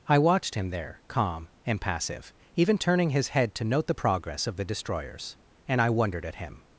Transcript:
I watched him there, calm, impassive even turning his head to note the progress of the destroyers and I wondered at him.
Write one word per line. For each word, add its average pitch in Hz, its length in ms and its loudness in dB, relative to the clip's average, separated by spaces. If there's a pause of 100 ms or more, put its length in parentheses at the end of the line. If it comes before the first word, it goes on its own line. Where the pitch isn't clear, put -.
I 147 100 6
watched 165 380 4
him 95 140 -2
there, 87 380 -8
calm, 82 420 -2 (160)
impassive 95 680 -4 (220)
even 180 220 4
turning 175 340 2
his 131 180 0
head 123 260 2
to - 80 -4
note 127 240 0
the 165 80 0
progress 90 540 -2
of 95 80 -6
the 98 80 -4
destroyers 85 720 -6 (320)
and 127 120 2
I 117 100 4
wondered 101 360 0
at 80 100 -8
him. - 280 -14 (140)